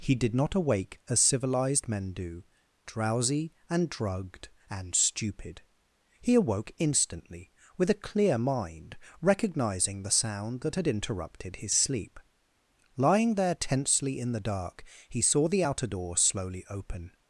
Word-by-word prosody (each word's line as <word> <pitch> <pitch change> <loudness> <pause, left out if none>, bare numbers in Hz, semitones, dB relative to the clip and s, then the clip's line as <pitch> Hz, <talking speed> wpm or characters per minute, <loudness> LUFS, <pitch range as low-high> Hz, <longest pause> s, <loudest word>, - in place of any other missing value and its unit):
He 140 -6 +2
did 120 -2 -1
not 140 +8 0
awake 135 - -1
as 120 -3 +4
civilized 135 +1 +3
men 100 -4 -6
do, 85 -2 -11 0.4
drowsy 125 +8 -1 0.2
and 170 -2 -1
drugged 95 - -7 0.2
and 95 -3 -5
stupid. 105 -3 0 0.6
He 245 - +2
awoke 170 - +1
instantly, 90 - -1 0.2
with 185 +2 0
a 210 0 +1
clear 205 - +1
mind, 110 - -5 0.2
recognizing 115 - 0
the 100 - +3
sound 110 +3 -1
that 155 +2 -4
had 190 -4 -2
interrupted 105 -8 -6
his - - -2
sleep. - - +2 0.8
Lying 205 - +4
there 185 -4 +1
tensely 135 -2 +1
in 120 0 -4
the 110 -2 -4
dark 95 -4 -7 0.2
he 120 - -5
saw 150 +7 +5
the 190 -2 +1
outer 140 -6 -2
door 90 -3 -7
slowly 95 -2 +2
open. 95 -3 -12
120 Hz, 140 wpm, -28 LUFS, 100-155 Hz, 0.8 s, saw